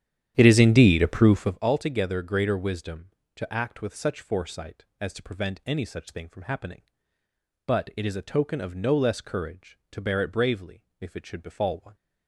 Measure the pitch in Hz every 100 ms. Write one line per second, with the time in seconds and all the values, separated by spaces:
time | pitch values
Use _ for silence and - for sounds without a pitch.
0 | _ _ _ - 117 110 113 113 113 82
1 | - - 110 101 104 90 113 143 160 117
2 | 92 92 87 98 101 98 98 90 - 85
3 | 90 _ _ - 110 110 117 - 104 -
4 | 151 - - 98 87 - 80 - _ _
5 | 98 - - 95 98 95 - 151 110 85
6 | - - 82 - 87 135 90 - _ _
7 | _ _ _ _ _ _ - 117 - -
8 | 104 98 - 147 147 151 92 90 110 147
9 | 123 107 - 101 80 90 _ _ _ -
10 | 101 98 90 107 127 107 90 92 _ _
11 | 92 90 - 90 90 _ 101 82 113 107
12 | _ _